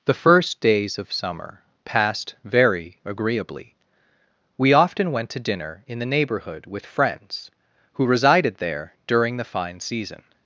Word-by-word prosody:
The - - +2
first 175 +1 +5
days 105 -3 +2
of 100 -3 -9
summer - - -7 0.2
passed 105 0 -1
very 95 -7 +2
agreeably. 110 +3 -5 0.8
We 135 +2 +5
often 180 +4 +4
went 115 -3 -4
to 135 - -7
dinner 95 -6 -6
in 120 -1 -10
the 120 +2 -5
neighborhood 145 +1 -2
with - - -11
friends - - -3 0.4
who 135 - 0
resided 135 - +4
there 85 0 -6
during 115 +1 +1
the 120 - -4
fine 90 -4 -7
season. 110 0 -7
115 Hz, 145 wpm, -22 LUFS, 100-130 Hz, 0.8 s, first